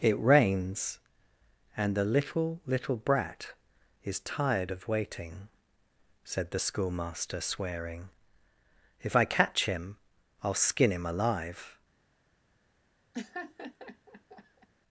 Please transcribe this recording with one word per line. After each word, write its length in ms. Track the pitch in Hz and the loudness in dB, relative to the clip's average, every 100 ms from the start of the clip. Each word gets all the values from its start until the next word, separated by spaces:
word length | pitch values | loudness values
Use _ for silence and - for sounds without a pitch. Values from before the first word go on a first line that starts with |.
'It 180 | 117 107 | 4 4
rains, 760 | 117 147 104 95 92 98 - - _ _ _ _ _ _ _ - | 8 8 8 2 -2 -4 -8 -10 _ _ _ _ _ _ _ -2
and 180 | 104 | 0
the 80 | 101 | 2
little 560 | 101 131 - 165 165 165 | 4 2 2 -2 -2 -6
little 300 | - 127 - | -4 -2 -2
brat 580 | 117 - 135 85 - - - _ _ _ _ | -2 2 2 0 -8 -16 -16 _ _ _ _
is 160 | 101 98 | -8 -6
tired 520 | - - 139 107 90 | -6 -2 0 0 -2
of 160 | 92 - | -6 -2
waiting,' 600 | 110 104 - 85 87 101 _ _ _ _ _ _ _ | -2 -2 -8 -12 -12 -16 _ _ _ _ _ _ _
said 260 | - - 87 | -6 -4 -2
the 100 | 92 | -4
Schoolmaster, 840 | - - 92 87 85 82 - 87 | -2 -2 -2 -2 -4 -6 -6 -6
swearing; 680 | - - 92 85 85 82 95 _ _ _ _ _ _ _ _ _ | -6 -6 -4 -4 -6 -8 -12 _ _ _ _ _ _ _ _ _
'if 120 | 110 | 2
I 120 | 123 110 | 4 4
catch 400 | - - - - | 4 4 4 -2
him, 320 | 87 90 104 _ _ _ _ | -2 -6 -14 _ _ _ _
I'll 120 | 104 | -2
skin 380 | 95 - - 120 | 0 0 4 4
him 140 | 90 87 | 4 -2
alive!' 760 | 85 113 98 82 87 - - _ _ _ _ _ _ _ _ _ _ _ _ _ 240 220 359 349 - 269 - - - - - _ - - _ _ _ _ | 0 2 0 -4 -10 -16 -20 _ _ _ _ _ _ _ _ _ _ _ _ _ -14 -12 -12 -12 -14 -16 -14 -20 -20 -20 -20 _ -20 -20 _ _ _ _